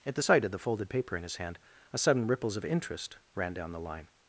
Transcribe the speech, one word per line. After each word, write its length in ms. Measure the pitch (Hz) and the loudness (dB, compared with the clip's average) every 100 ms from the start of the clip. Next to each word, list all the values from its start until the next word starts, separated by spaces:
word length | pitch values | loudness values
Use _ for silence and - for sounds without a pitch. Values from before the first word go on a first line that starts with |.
At 100 | 139 | -2
the 80 | 135 | -2
sight 240 | - 165 | 6 6
of 60 | 107 | 6
the 80 | 95 | -2
folded 320 | 117 107 98 | -2 -2 0
paper 280 | 127 - 87 | -2 -2 -4
in 60 | |
his 140 | 87 | -6
hand 240 | - 87 87 - - - | -6 -6 -8 -16 -20 -8
a 60 | 135 | 2
sudden 280 | 160 127 113 | 4 4 4
ripples 300 | 123 113 101 | 0 0 -4
of 80 | |
interest 520 | - 170 - 87 - - _ | 0 -2 -2 -8 -10 -14 _
ran 180 | - 90 | -4 -4
down 180 | 90 82 | -4 -6
the 80 | 85 | -6
line. 300 | 82 78 78 _ | -8 -8 -12 _